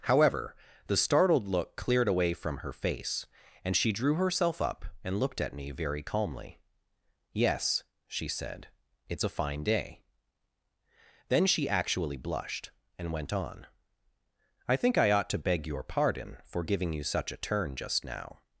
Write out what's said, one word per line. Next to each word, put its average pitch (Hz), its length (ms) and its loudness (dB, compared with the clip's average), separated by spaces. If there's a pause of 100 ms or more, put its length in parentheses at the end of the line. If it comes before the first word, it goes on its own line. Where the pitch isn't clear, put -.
However, - 540 4 (320)
the 101 100 2
startled 151 500 4
look 92 280 0
cleared 123 320 2
away 90 260 4
from 76 240 -4
her - 160 -6
face, - 540 -4 (360)
and 95 120 0
she - 160 2
drew 127 240 0
herself 175 460 0
up - 240 -2 (180)
and 95 160 0
looked 135 220 0
at 73 120 -2
me 71 160 -6
very 73 320 -2
calmly. 76 580 -4 (760)
"Yes," - 500 0 (240)
she - 200 -6
said, - 420 -8 (380)
"it's - 160 -2
a - 140 -2
fine 73 260 -2
day." 95 400 -2 (1300)
Then 151 160 4
she 170 240 0
actually 87 480 0
blushed - 540 -6 (260)
and 85 160 -4
went 76 180 -4
on: 90 360 -4 (1000)
"I 127 80 4
think 240 220 2
I 113 140 6
ought 101 200 4
to 98 60 -2
beg 82 300 0
your 69 160 -4
pardon 104 600 -2
for 87 200 -4
giving 85 300 2
you 76 100 -4
such - 280 -2
a - 60 -10
turn 92 380 -2
just - 280 -4
now." 52 360 -10 (220)